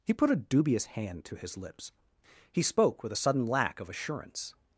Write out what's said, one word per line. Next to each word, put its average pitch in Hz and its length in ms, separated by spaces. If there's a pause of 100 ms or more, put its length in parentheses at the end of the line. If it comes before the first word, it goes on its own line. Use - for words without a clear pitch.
He 220 100
put 294 180
a 262 40
dubious 131 500
hand 90 400
to - 100
his - 220
lips. 92 340 (600)
He 175 100
spoke - 420
with 107 100
a 101 100
sudden 135 240
lack 117 360
of 87 80
assurance. - 680 (220)